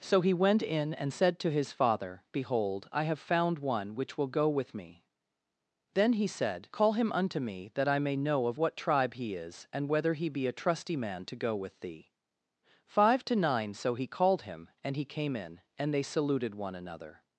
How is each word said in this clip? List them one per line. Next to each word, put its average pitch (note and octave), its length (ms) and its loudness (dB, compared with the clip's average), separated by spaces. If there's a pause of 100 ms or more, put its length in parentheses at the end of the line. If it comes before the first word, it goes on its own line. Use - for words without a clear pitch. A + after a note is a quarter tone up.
So G3 160 4
he F#3 140 4
went G3 300 4
in D#3 320 -2
and C#3 180 -4
said F3 300 2
to F3 100 0
his D3 220 0
father, G2+ 580 0
Behold, A2 640 -2
I D3+ 120 0
have D#3 140 -2
found E3+ 400 0
one A2 360 -2
which C3 240 -6
will D3 80 0
go D3+ 220 2
with C#3+ 260 -2
me. F2 320 -12 (880)
Then G#3+ 180 6
he G#3+ 140 2
said, G2+ 440 -2
Call G#3+ 220 4
him A3 220 0
unto F3+ 260 0
me, G2+ 340 -6
that C3+ 140 2
I C#3+ 100 2
may C#3+ 180 0
know C#3 300 2
of A#2+ 140 -2
what D#3+ 180 0
tribe C3+ 380 2
he A2+ 220 -4
is, E2+ 360 -10
and C#3+ 160 -2
whether D3+ 260 2
he D#3 140 -4
be C3+ 200 -2
a B2 40 -2
trusty E3 440 -2
man F#2+ 300 -4
to B2+ 100 -10
go A2+ 180 -2
with F#2+ 240 -6
thee. E2+ 320 -12 (720)
Five A3+ 420 4
to A#3+ 100 0
nine B2 360 2
So B2 220 -2
he B2+ 140 -4
called F#3 340 2
him, E2 260 -12 (140)
and C3+ 140 -4
he D3 80 -4
came D3 320 -4
in, E2+ 240 -10 (180)
and D3 160 -2
they C#3+ 80 2
saluted C3+ 540 -2
one G2 180 -6
another. E2 500 -12 (140)